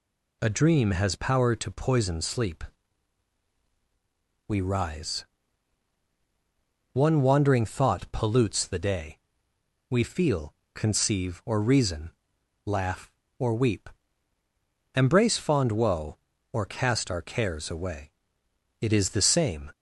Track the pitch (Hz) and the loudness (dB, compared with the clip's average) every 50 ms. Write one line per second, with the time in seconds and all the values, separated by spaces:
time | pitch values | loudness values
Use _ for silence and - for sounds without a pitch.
0 | _ _ _ _ _ _ _ _ - 113 101 - 139 165 170 147 117 101 92 85 | _ _ _ _ _ _ _ _ -4 -2 0 2 2 4 4 4 4 2 2 2
1 | 101 98 - - - - 135 131 123 120 117 - - 104 - - - - 131 123 | 0 -2 -2 -4 -2 0 2 2 2 2 0 -2 -6 -10 -10 -6 -2 0 0 0
2 | 110 92 82 80 - - - 127 120 90 80 _ - - _ _ _ _ _ _ | 0 0 -4 -4 -6 -6 -4 -4 -4 -4 -6 _ -14 -16 _ _ _ _ _ _
3 | _ _ _ _ _ _ _ _ _ _ _ _ _ _ _ _ _ _ _ _ | _ _ _ _ _ _ _ _ _ _ _ _ _ _ _ _ _ _ _ _
4 | _ _ _ _ _ _ _ _ _ - 107 98 92 92 98 98 90 82 76 73 | _ _ _ _ _ _ _ _ _ -4 -2 -2 0 0 -2 -2 -2 -4 -6 -10
5 | 73 - - - - _ _ _ _ _ _ _ _ _ _ _ _ _ _ _ | -10 -8 -8 -10 -10 _ _ _ _ _ _ _ _ _ _ _ _ _ _ _
6 | _ _ _ _ _ _ _ _ _ _ _ _ _ _ _ _ _ _ _ 123 | _ _ _ _ _ _ _ _ _ _ _ _ _ _ _ _ _ _ _ 2
7 | 143 160 160 151 131 131 139 143 147 143 135 120 113 - - - 139 120 98 - | 2 4 4 4 4 4 4 6 6 4 4 4 2 -2 0 0 2 2 2 -2
8 | - - - - 113 110 107 127 117 98 - - - - 98 90 87 101 98 87 | -6 -8 -4 -2 -2 2 4 2 2 2 0 -4 -6 -4 -6 -4 -2 -2 -2 -4
9 | 76 76 - _ _ _ _ _ _ _ _ _ _ _ _ _ _ _ 127 123 | -6 -12 -18 _ _ _ _ _ _ _ _ _ _ _ _ _ _ _ 0 0
10 | 113 - - - 180 151 101 82 76 - _ _ _ _ _ - - 107 104 - | 0 0 0 0 0 0 0 -2 -4 -10 _ _ _ _ _ -2 -2 0 0 0
11 | - - 110 95 90 90 87 - _ - 110 104 104 117 135 139 123 98 82 76 | 0 0 0 -2 -2 -4 -8 -10 _ -4 -2 0 2 4 4 4 4 2 -4 -6
12 | 78 80 _ _ _ _ _ _ _ _ _ _ _ 104 101 98 95 92 90 - | -10 -14 _ _ _ _ _ _ _ _ _ _ _ -4 -2 -2 -2 -2 -4 -6
13 | - _ _ _ _ _ _ _ 135 120 113 113 135 123 92 - _ - - _ | -10 _ _ _ _ _ _ _ -2 -2 0 2 0 0 0 -2 _ -20 -20 _
14 | _ _ _ _ _ _ _ _ _ _ _ _ _ _ _ _ _ _ _ 131 | _ _ _ _ _ _ _ _ _ _ _ _ _ _ _ _ _ _ _ 2
15 | 135 127 156 196 233 226 - - - - 151 143 135 120 107 107 117 107 90 80 | 2 6 6 6 4 4 0 -2 0 0 2 2 2 0 0 2 2 2 0 0
16 | 78 78 - _ _ _ _ _ _ _ - 117 98 - - - 131 127 117 - | -4 -8 -12 _ _ _ _ _ _ _ -6 -6 -6 -6 -4 -2 -2 0 0 -2
17 | - - 92 85 - - - - 113 95 82 76 - - 87 82 90 92 80 73 | -4 -6 -6 -8 -8 -6 -4 -2 -2 -2 -4 -6 -8 -8 -8 -6 -6 -8 -8 -10
18 | 73 _ _ _ _ _ _ _ _ _ _ _ _ _ _ _ - 107 107 104 | -14 _ _ _ _ _ _ _ _ _ _ _ _ _ _ _ 0 2 2 2
19 | 98 - - 107 - - - 170 165 120 80 73 71 71 - _ | 2 2 0 0 2 2 2 2 0 0 -2 -6 -10 -14 -16 _